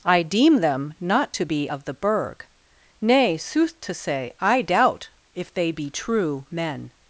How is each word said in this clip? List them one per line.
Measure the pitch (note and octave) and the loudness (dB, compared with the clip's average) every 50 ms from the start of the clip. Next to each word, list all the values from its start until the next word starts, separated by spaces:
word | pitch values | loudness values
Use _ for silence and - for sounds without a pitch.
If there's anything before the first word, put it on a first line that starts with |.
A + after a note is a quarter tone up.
| _ | _
I | F3 F3+ F3 E3+ | 4 2 2 2
deem | D#3 F#3 G#3+ C4+ E4 D#4 A#3 | 2 2 4 6 6 6 6
them | E3 D3+ C3+ C3 C#3 D3+ D#3 _ | 4 2 2 0 -4 -6 -8 _
not | F3+ F3 G3+ B3+ C#4+ - - | -2 0 0 0 0 -2 -4
to | - F3+ | -6 -4
be | D3+ D#3+ D3 D3 | -2 -2 -2 -2
of | - D3 C3+ - | -4 -6 -8 -8
the | - C3 | -10 -8
Burg. | _ - G3+ A3 G3 C3+ - - _ - _ _ _ _ _ _ _ _ _ _ _ | _ -2 -2 0 0 -2 -6 -8 _ -20 _ _ _ _ _ _ _ _ _ _ _
Nay, | G#3+ A3 B3+ C#4 C4 G#3 D#3+ | 0 2 4 4 4 2 0
sooth | D#3 - - - D4+ E4 D#4+ - _ | -4 -6 -4 0 0 0 0 -2 _
to | - - F3 | -10 -10 -10
say, | - - F3 D3 C3+ B2+ A#2+ - _ | -8 -4 -4 -4 -4 -4 -8 -8 _
I | F#3 G3 A#3 C4 | 0 0 2 0
doubt | G3+ D#3+ F3 G3+ B3 A3+ G2+ - - - _ _ _ _ _ | 0 0 2 4 4 2 2 -2 -12 -20 _ _ _ _ _
if | F3 F3 - _ | -10 -10 -6 _
they | F#3 F3 E3 | -2 -2 -2
be | D#3 D#3 D3 C#3+ | -2 -4 -8 -8
true | - - - - A3+ A3 F#3 D#3 C#3+ C3+ C#3 _ | -8 -8 -4 -2 0 0 0 0 -2 -4 -8 _
men." | E3+ E3 E3 D#3+ C#3 B2 B2 A#2+ _ _ _ | -6 -6 -4 -4 -6 -8 -12 -14 _ _ _